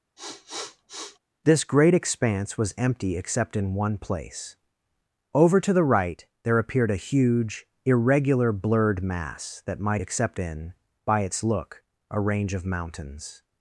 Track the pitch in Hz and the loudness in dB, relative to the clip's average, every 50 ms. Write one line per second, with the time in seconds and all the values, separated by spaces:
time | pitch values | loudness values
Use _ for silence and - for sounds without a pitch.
0 | _ _ _ - - - - - _ - - - - - - _ _ _ - - | _ _ _ -18 -18 -18 -18 -18 _ -16 -14 -12 -12 -14 -16 _ _ _ -16 -16
1 | - - - _ _ _ _ _ _ 147 160 147 - - 135 139 151 175 175 170 | -16 -16 -18 _ _ _ _ _ _ 4 4 4 2 2 4 6 6 6 6 4
2 | - - - _ 127 117 101 95 101 - - - 113 92 - - 123 127 123 _ | 0 -2 -4 _ 0 0 0 -2 -4 -6 -2 -2 -2 -2 -2 -2 -2 -2 -2 _
3 | - 95 82 87 - - - 127 113 - - 107 101 95 95 98 104 107 107 98 | -2 -2 -2 -4 -6 -4 -2 -4 -4 -2 -2 -2 -2 0 -2 -2 -2 -2 -2 -6
4 | - - 101 82 62 - - - - - - _ _ _ _ _ _ _ _ _ | -4 -6 -6 -6 -6 -12 -14 -16 -16 -16 -18 _ _ _ _ _ _ _ _ _
5 | _ _ _ _ _ _ - 139 165 175 180 196 - 208 185 185 165 139 117 101 | _ _ _ _ _ _ 4 6 6 6 6 4 2 4 2 2 4 4 4 4
6 | 92 87 80 - - _ _ _ _ 117 117 117 110 - - 131 120 107 104 90 | 2 0 -6 -10 -16 _ _ _ _ 2 2 2 0 0 0 0 2 2 0 -4
7 | - - 139 139 127 120 117 120 117 107 - - - _ _ _ _ 135 127 120 | -4 -2 0 2 4 4 2 2 0 -2 -8 -14 -16 _ _ _ _ 2 2 4
8 | 113 127 139 151 139 135 139 123 123 117 107 98 92 107 113 113 110 107 101 90 | 4 4 2 2 2 2 2 2 2 0 0 -2 0 0 2 4 4 2 2 0
9 | 95 95 90 87 80 69 - - - - - - _ - 92 - 98 104 104 101 | -2 -4 -4 -4 -6 -8 -10 -12 -16 -16 -16 -12 _ -10 -8 -4 -4 -2 -2 -2
10 | 92 - - - 120 113 _ - 90 82 78 78 82 87 - _ _ _ _ _ | -4 -6 -4 -4 -4 -4 _ -6 -8 -6 -8 -10 -12 -14 -16 _ _ _ _ _
11 | _ - 107 107 101 90 - - - 113 110 92 - _ - - _ _ _ _ | _ 0 0 0 0 -2 -6 -4 -2 -2 -2 -2 -4 _ -18 -20 _ _ _ _
12 | _ _ - 104 101 104 104 104 101 92 98 92 85 95 92 87 85 82 - - | _ _ -4 -2 -2 0 0 -2 -2 -2 -4 -4 -4 -4 -4 -4 -6 -8 -10 -12
13 | 78 69 69 76 - - - - _ _ _ _ | -12 -12 -14 -14 -16 -18 -18 -20 _ _ _ _